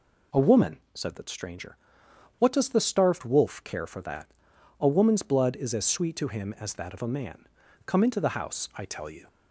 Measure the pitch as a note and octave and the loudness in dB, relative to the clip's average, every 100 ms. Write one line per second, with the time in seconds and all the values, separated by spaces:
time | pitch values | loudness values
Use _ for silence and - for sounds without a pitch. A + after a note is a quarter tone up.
0 | _ _ _ C3+ C#3 B3+ E2 D2+ _ - | _ _ _ 2 6 6 6 -2 _ -8
1 | F2 - - - F2+ F2 - - _ _ | -8 -8 -14 -10 -10 -10 -16 -20 _ _
2 | _ - _ _ B3 C4+ - A3+ - - | _ -20 _ _ 2 2 0 0 0 2
3 | F#3 E3+ A#2 C#3 A2 - - F#2 E2 - | 2 2 2 4 4 -2 -8 -8 -8 -10
4 | E2 D2 - _ _ _ _ _ C#3+ D3+ | -10 -10 -12 _ _ _ _ _ 2 4
5 | A3 G#3+ - C3+ B2+ B2+ B2+ A2 - - | 4 2 0 2 2 -2 -6 -2 -2 -2
6 | E3+ D#3 C#3 G#2+ G2 G#2+ G#2+ - F2+ F#2 | -4 -4 -6 -6 -8 -8 -10 -8 -10 -6
7 | A#2 C#3 G#2+ - _ _ _ _ - F#3 | -6 -4 -8 -12 _ _ _ _ -2 2
8 | A#3+ G#3+ D3 A2 D#2+ - - - G2+ - | 2 2 -2 -4 -8 -8 -10 -12 -12 -10
9 | D2+ D#2 - _ _ | -12 -14 -20 _ _